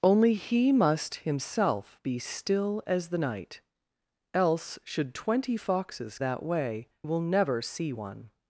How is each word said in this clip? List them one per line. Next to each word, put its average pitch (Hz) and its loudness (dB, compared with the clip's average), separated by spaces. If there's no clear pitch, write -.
Only 214 8
he 240 2
must 160 2
himself 143 -2
be 127 -2
still 202 -2
as 180 -2
the 170 -2
night; 113 -4
else, 165 0
should 139 -4
twenty 240 0
foxes 185 -4
that 131 -2
way, 131 -2
will 160 -2
never 165 2
see 156 -6
one. 110 -10